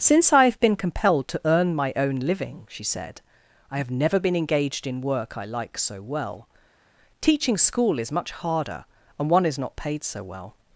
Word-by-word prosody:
"Since 320 Hz, +2 st, +7 dB
I 270 Hz, -2 st, +9 dB
have 245 Hz, -3 st, +1 dB
been 220 Hz, -4 st, +4 dB
compelled 175 Hz, -, 0 dB
to -, -, -6 dB
earn 165 Hz, +2 st, +2 dB
my 140 Hz, -3 st, -2 dB
own 135 Hz, -1 st, -1 dB
living," 180 Hz, +8 st, -4 dB
she -, -, -12 dB
said, -, -, -4 dB, 0.5 s
"I 140 Hz, -, -6 dB
have 135 Hz, -3 st, -5 dB
never 155 Hz, +9 st, +1 dB
been 180 Hz, -1 st, 0 dB
engaged 145 Hz, -4 st, -1 dB
in 130 Hz, -1 st, -5 dB
work 130 Hz, -4 st, -4 dB
I 100 Hz, -, -7 dB
like 115 Hz, +1 st, -8 dB
so 100 Hz, -2 st, -3 dB
well. 145 Hz, +9 st, -7 dB, 0.7 s
Teaching 295 Hz, -8 st, +2 dB
school 235 Hz, -, +5 dB
is 115 Hz, +2 st, -5 dB
much 175 Hz, +3 st, -4 dB
harder, 160 Hz, -3 st, -5 dB, 0.3 s
and 150 Hz, +2 st, -2 dB
one 180 Hz, +1 st, +5 dB
is 155 Hz, -4 st, -1 dB
not 130 Hz, -2 st, -7 dB
paid 150 Hz, 0 st, -6 dB
so 105 Hz, -2 st, -6 dB
well." 95 Hz, -1 st, -14 dB
150 Hz, 195 wpm, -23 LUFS, 130-185 Hz, 0.7 s, I